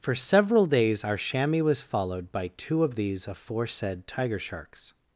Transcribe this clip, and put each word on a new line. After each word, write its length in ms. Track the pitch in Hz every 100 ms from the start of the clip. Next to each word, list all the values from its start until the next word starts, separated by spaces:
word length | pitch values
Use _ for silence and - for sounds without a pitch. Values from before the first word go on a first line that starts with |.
For 140 | -
several 500 | 123 - 196 202 226
days 380 | 180 135 113 107
our 140 | 107 101
Chamois 440 | - 131 143 160
was 180 | 156 131
followed 520 | - 107 92 92 90
by 160 | 101 92
two 360 | - - 160
of 120 | 160
these 320 | 113 101 98 -
aforesaid 800 | 98 - 110 117 - 101 90 -
Tiger 320 | - 127 101
Sharks. 540 | - 85 78 - - _ _